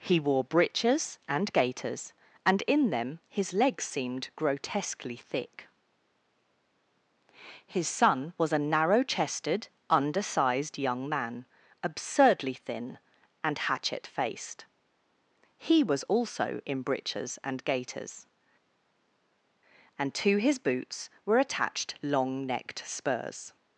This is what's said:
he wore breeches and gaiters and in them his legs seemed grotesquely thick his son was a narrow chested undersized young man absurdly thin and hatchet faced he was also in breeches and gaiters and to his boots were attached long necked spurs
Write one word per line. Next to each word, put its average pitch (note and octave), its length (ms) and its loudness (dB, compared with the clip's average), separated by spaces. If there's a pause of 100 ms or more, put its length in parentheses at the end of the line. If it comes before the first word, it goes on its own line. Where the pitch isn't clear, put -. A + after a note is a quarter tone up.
he F3+ 160 4
wore C#3 240 2
breeches - 840 2
and D3 260 0
gaiters B2+ 600 0 (300)
and F#3+ 200 4
in C#4+ 260 2
them C3 300 -2 (100)
his F#3+ 240 -4
legs A3 300 2
seemed B2+ 520 -6
grotesquely C#3 800 -4
thick - 520 -8 (2000)
his E3+ 220 -2
son D#3 480 2
was D#3+ 160 2
a D3+ 80 4
narrow D#3+ 440 4
chested E3+ 640 -2 (240)
undersized D3 880 0
young C3 280 -2
man B2 380 -4 (380)
absurdly E3+ 720 2
thin A#2 420 -8 (460)
and D3+ 160 0
hatchet - 480 -4
faced - 580 -6 (920)
he D#4+ 280 4
was D3+ 220 2
also E3+ 600 0
in C3+ 160 -4
breeches - 640 -4
and C3 200 -6
gaiters - 640 -6 (1700)
and C#3 200 -4
to G3+ 220 4
his B3+ 200 4
boots - 500 -2 (160)
were A3 140 4
attached - 640 -2
long C3+ 420 0
necked - 420 -6
spurs - 680 -6 (260)